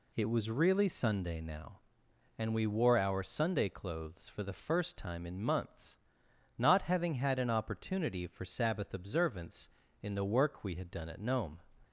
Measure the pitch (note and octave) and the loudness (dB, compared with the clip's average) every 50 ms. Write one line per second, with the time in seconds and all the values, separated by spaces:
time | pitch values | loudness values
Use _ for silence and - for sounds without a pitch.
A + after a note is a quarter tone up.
0 | _ _ _ B2 G#2+ A2 A#2 A#2 G#2 A2 A2+ C3 D#3+ F#3 F#3+ G3 G#3 F3+ - - | _ _ _ -2 0 2 2 2 2 0 0 2 4 4 4 4 2 2 2 2
1 | - A2+ G#2 G2 F2+ F2 E2 D#2+ D#2+ D#2+ D#2 D2+ D#2 - F#2+ - _ _ _ _ | 2 2 2 2 0 -2 -2 -2 -4 -6 -6 -8 -10 -12 -16 -18 _ _ _ _
2 | _ _ _ _ _ _ _ - A2+ A2+ A2 A2+ A2 G#2+ G#2 A2 A#2+ B2 A#2+ G#2+ | _ _ _ _ _ _ _ -4 -2 0 2 2 2 2 2 4 6 6 6 6
3 | G2 G2 G2 F#2+ F#2+ - - - D3+ F3+ F#3 D3+ A2 F#2+ - - - F#2 D#2+ D#2+ | 4 2 2 0 -2 -2 0 0 0 2 2 2 2 0 -2 -4 -4 -4 -4 -2
4 | D#2+ D#2 E2 - - - - - G2 F#2+ F#2+ - - - D#3+ F3+ E3 - - - | -4 -6 -8 -12 -16 -12 -8 -6 -6 -6 -6 -8 -2 0 0 0 0 -2 -6 -8
5 | - F2+ F2 E2+ E2+ E2+ F2+ F#2+ G#2 C3+ D#3 C3 D#2+ - - - - - - _ | -6 -6 -4 -4 -4 -4 -4 -2 0 0 0 0 -2 -4 -12 -12 -12 -12 -12 _
6 | _ _ _ _ _ _ _ _ _ _ _ - A#2 C#3 F3 G3 - - F#3 F3 | _ _ _ _ _ _ _ _ _ _ _ 2 4 4 4 4 4 0 0 2
7 | E3+ E3+ D3 B2 C3 C#3 C3 B2 B2+ A#2+ A2+ A2 G#2+ - G#2 - - - F#3 F#3+ | 2 0 0 0 0 0 2 2 2 2 2 2 2 0 -6 -6 -4 -4 -2 0
8 | F3 A#2+ F#2 F#2 F2 E2+ - - F#2 - - - A#2+ A2+ A2 G2 G2+ - - F#2 | 0 0 0 -2 -4 -4 -6 -8 -8 -6 -2 0 0 0 0 -2 -4 -4 -6 -8
9 | F2+ G2 A#2 D#3+ F3+ D#3 G#2+ - E2+ F2 - - - - _ _ _ _ _ _ | -6 -2 0 2 0 0 -2 -4 -8 -6 -6 -8 -8 -8 _ _ _ _ _ _
10 | - G#2 G2+ G2 G2 G2 G#2 B2 C#3+ D3 - - - G2+ E2 E2+ F#2 E2+ - F2+ | -6 -4 -2 -2 0 2 4 2 2 2 0 -6 -6 -4 -4 -4 -6 -6 -6 -8
11 | E2 E2 D#2+ F2+ G2+ A#2+ C3 B2+ G2 D2+ D#2 E2+ - - - - - _ | -6 -6 -8 -6 -4 -2 -2 -2 -2 -4 -8 -14 -18 -20 -20 -20 -20 _